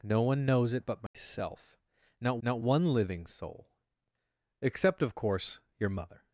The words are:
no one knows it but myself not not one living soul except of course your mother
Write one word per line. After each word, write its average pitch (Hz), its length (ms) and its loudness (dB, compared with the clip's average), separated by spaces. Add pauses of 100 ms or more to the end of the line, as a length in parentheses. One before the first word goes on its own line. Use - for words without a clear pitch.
no 117 200 2
one 135 240 2
knows 123 260 4
it 123 120 -4
but - 180 -4
myself - 720 -10 (440)
not 123 200 0
not 120 160 0
one 139 360 2
living 92 320 0
soul - 420 -14 (960)
except 180 400 0
of 123 120 0
course - 460 -2 (180)
your 104 120 0
mother 98 340 -8 (100)